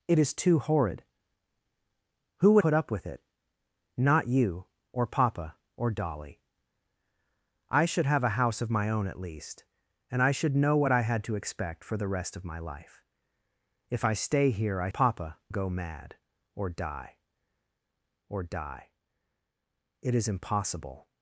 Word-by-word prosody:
"It 170 -2 +5
is 150 -3 +4
too 175 -4 +4
horrid." 140 - +1 1.3
"Who 200 +4 +8
would 210 -1 +8
put 160 -3 +3
up 155 -3 +2
with 105 -5 -4
it? - - -10 0.7
Not 140 +2 +4
you, 110 -8 +1 0.3
or 125 -1 0
papa, 110 - 0 0.2
or 120 0 -1
Dolly. 75 -8 -7 1.3
I 145 +4 +5
should 170 -2 +1
have 145 -2 +2
a 120 0 +1
house 120 -2 +2
of 120 - -3
my 105 -2 +1
own 110 -2 -1
at 90 - -9
least, 80 -5 -10 0.5
and 125 0 0
I 130 +2 +6
should 140 0 0
know 145 +1 +4
what 140 -3 +3
I 125 -1 +5
had 115 -1 -1
to 110 -2 -3
expect 95 -4 -6
for 110 - -5
the 100 -2 -3
rest 95 -1 -4
of 95 - -11
my 85 -1 -9
life. 80 -1 -13 0.9
If 120 -2 -3
I 110 - +3
stay 140 +6 +3
here 105 -4 -2
I 90 - -2
papa 95 - 0
go 95 -1 -4
mad, 85 -4 -8 0.4
or 100 -3 -5
die 85 - -8 1.1
or 100 -3 -5
die." 85 - -9 1.1
"It 125 -1 0
is 115 -2 +2
impossible." 90 -8 -4
110 Hz, 160 wpm, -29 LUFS, 90-135 Hz, 1.3 s, Who